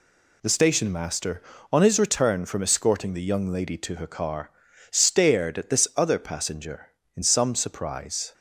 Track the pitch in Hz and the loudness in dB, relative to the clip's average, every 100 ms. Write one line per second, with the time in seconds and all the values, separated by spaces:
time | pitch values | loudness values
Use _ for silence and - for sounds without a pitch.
0 | _ _ _ _ - - 160 - 107 87 | _ _ _ _ -4 4 4 4 -2 -2
1 | 85 - 95 85 - - - 143 208 214 | -4 -4 -4 -6 -12 -20 0 4 6 4
2 | 208 - 123 95 87 101 92 - 113 104 | 0 2 2 2 -2 -4 0 2 2 2
3 | 98 87 92 98 95 92 92 82 - 82 | -2 -4 -2 0 0 -2 -4 -6 -8 -8
4 | 80 - 80 76 76 _ _ _ - - | -8 -6 -4 -4 -10 _ _ _ -6 0
5 | - - 170 110 82 80 - 131 - - | 2 4 4 4 0 -6 -2 0 0 0
6 | 165 107 - 76 - 78 80 71 - _ | 0 0 -2 -8 -6 -8 -10 -14 -16 _
7 | _ - 87 - 123 117 - - 78 67 | _ -4 0 2 2 -2 -6 -6 -8 -8
8 | 73 - - _ | -8 -10 -10 _